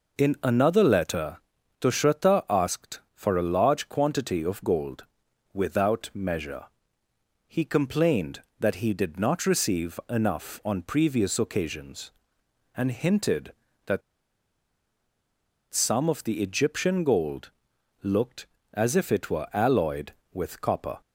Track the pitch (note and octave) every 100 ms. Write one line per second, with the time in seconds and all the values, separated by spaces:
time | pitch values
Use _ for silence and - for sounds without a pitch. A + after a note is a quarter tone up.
0 | _ - C#3+ D3 C3 A#2+ C#3+ F3+ F3 F#2+
1 | D#2 F2 D2+ - _ _ _ _ C3 -
2 | D3 D3+ F#3+ G3 - G2+ F2+ - _ -
3 | _ _ G#2 F2+ F2 F2+ A#2+ D3 - -
4 | D3 C#3+ B2+ F2 D#2+ G2+ - E2 C#2+ C2
5 | - _ _ _ _ F#2+ F2+ G2+ G2+ A2+
6 | - G2+ F#2 E2 D2+ C2+ - _ _ _
7 | _ _ _ _ _ - D#3+ D#3 C3+ D3
8 | E3+ B2 D2+ C#2 _ _ G#2+ F2+ A2+ F#2+
9 | F#2 E2 A2 F3 F#3+ F3+ - F2 E2+ -
10 | - A#2 G#2+ D#2 - - G2+ G2 - C#3+
11 | D#3+ C3 F#2+ - A2 G#2+ D#2+ D2 C#2 C2
12 | - _ _ _ _ _ _ - C3 A#2
13 | D#3+ G#3 D#3+ D#2 C2 - _ _ - G2
14 | _ _ _ _ _ _ _ _ _ _
15 | _ _ _ _ _ _ _ - - A2+
16 | E3 D3+ - G#2 G2 - D3+ - F#3 F#3
17 | D#3 G2 D#2 C#2 - _ _ _ _ _
18 | G2+ G2 B2+ - - _ _ G#2 A#2 E3+
19 | - G2+ - D#2+ D2 G#2 A#2+ A#2+ D#2 C#2+
20 | D2 _ _ F#2 E2 - - F#2 D2 -
21 | _